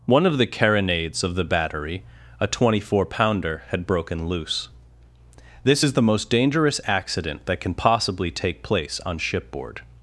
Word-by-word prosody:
One 135 +8 +5
of 150 -8 +3
the 120 - +5
carronades 95 -8 +1
of 90 -2 -2
the 95 - 0
battery, 80 +1 -2 0.4
a - - +1
twenty 115 -4 +2
four 100 -2 0
pounder, 90 -9 -1
had 90 -2 -4
broken 85 -1 -3
loose. 85 -3 -3 0.9
This 140 +4 +5
is 140 -3 +3
the 130 - +4
most 110 -1 +2
dangerous 140 +5 +3
accident 95 -6 -2
that - - -1
can 90 - -4
possibly 95 -3 +1
take - - -4
place - - -2
on 85 -3 -5
shipboard. - - -5
95 Hz, 160 wpm, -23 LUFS, 85-115 Hz, 0.9 s, One